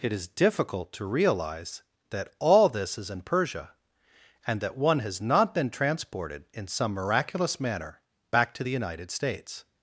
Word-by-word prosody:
It 120 - -1
is 100 -4 -4
difficult 160 - +1
to - - -7
realize 80 +1 0 0.3
that - - -7
all 195 +6 +8
this 100 - -4
is 105 -2 -8
in 95 -2 -8
Persia, 175 - -1 0.8
and 115 -2 0
that 105 - -5
one 155 +3 +4
has 100 -6 -5
not 205 - +4
been 160 -8 0
transported 120 - -3
in 105 -4 -10
some 110 +3 -1
miraculous 105 - 0
manner 90 - -5 0.3
back 120 0 +4
to - - -5
the 130 -1 -3
United 90 -9 -5
States. - - -5
115 Hz, 165 wpm, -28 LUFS, 95-150 Hz, 0.8 s, all